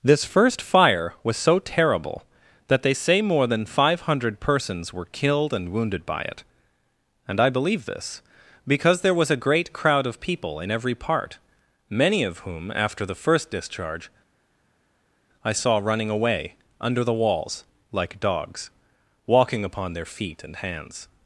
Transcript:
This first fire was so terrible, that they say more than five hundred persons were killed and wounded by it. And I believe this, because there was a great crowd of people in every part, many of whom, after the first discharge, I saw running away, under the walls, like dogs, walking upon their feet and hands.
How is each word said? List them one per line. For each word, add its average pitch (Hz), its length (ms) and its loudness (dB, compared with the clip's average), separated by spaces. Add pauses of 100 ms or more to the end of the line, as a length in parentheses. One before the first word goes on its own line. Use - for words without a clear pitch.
This 139 220 6
first 233 380 2
fire 110 500 4 (100)
was 113 140 -2
so 170 220 4
terrible, 120 640 0 (440)
that 131 120 4
they 135 120 2
say 180 280 2
more 170 240 2
than 110 220 -2
five 156 340 2
hundred 120 380 -2
persons 101 520 -2
were 90 140 -10
killed 143 480 -2
and 92 160 -4
wounded 98 380 -4
by 78 140 -6
it. - 220 -10 (840)
And 101 120 -2
I 127 120 4
believe 139 340 -2
this, - 380 -10 (420)
because 170 360 2
there 190 120 4
was 170 160 2
a 160 60 4
great 143 380 0
crowd 143 340 2
of 117 120 -6
people 92 400 -6
in 95 120 -4
every 117 240 -2
part, - 420 -4 (500)
many 156 360 2
of 90 160 -6
whom, 87 340 -10
after 107 320 -2
the 92 160 -8
first 160 300 0
discharge, 82 580 -8 (1400)
I 110 80 0
saw 113 260 2
running 110 300 -2
away, 107 460 -2 (260)
under 120 240 0
the 113 140 0
walls, 104 440 -2 (300)
like 90 260 -4
dogs, - 500 -4 (580)
walking 120 360 4
upon 92 300 -6
their 82 140 -8
feet 90 360 -10
and 78 140 -14
hands. 85 500 -10 (180)